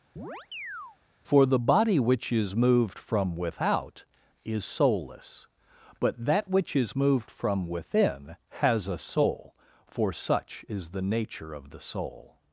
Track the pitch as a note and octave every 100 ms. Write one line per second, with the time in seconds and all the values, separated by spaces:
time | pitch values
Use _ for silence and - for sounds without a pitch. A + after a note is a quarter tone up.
0 | _ - D#4 F#5+ - C6+ - B5 C6+ G#5
1 | _ _ - C#3+ C3+ B2+ A#2+ E3 A3+ E3+
2 | A#2 B2+ - A#2 G2+ G2+ B2 B2 A#2 -
3 | - G#2+ F#2+ E2 E2+ - F3+ D#3+ D2 -
4 | - _ _ _ - A2 - - C#3+ G2+
5 | C#2 B1 - - - _ _ _ - -
6 | A#2+ A#2+ A#2+ F3 - F#3+ F3+ C#3+ A2+ C3+
7 | C#3 C3+ - - A2 G2 E2+ E2+ - G#3+
8 | F3 C#2 C#2+ E2 _ - C#3 A#2 F#2 F2
9 | - - A#2 - - _ _ _ _ -
10 | G#2 - - B2 - - - G#2 E2 F#2
11 | F#2+ A2+ A2 - D#2+ D2 C#2+ C#2+ - G2+
12 | D#2 A#1+ A#1+ _ _